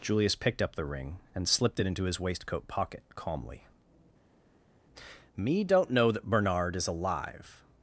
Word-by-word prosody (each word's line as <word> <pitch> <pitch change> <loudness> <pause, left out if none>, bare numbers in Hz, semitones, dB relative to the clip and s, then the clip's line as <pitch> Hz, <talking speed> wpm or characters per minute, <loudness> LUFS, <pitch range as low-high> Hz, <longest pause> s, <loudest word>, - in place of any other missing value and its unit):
Julius 105 -2 +3
picked - - -1
up - - -1
the 80 - -4
ring 70 +4 -8
and 90 -2 -4
slipped 120 +3 +5
it - - +2
into 95 +1 -3
his 90 0 -1
waistcoat 90 -1 -5
pocket - - -5
calmly. - - -9 1.7
"Me 155 - +1
don't 185 -7 +4
know 115 -2 +6
that 110 - -6
Bernard 90 -5 +2
is 90 - 0
alive. 90 +1 -5
95 Hz, 155 wpm, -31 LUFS, 90-115 Hz, 1.7 s, know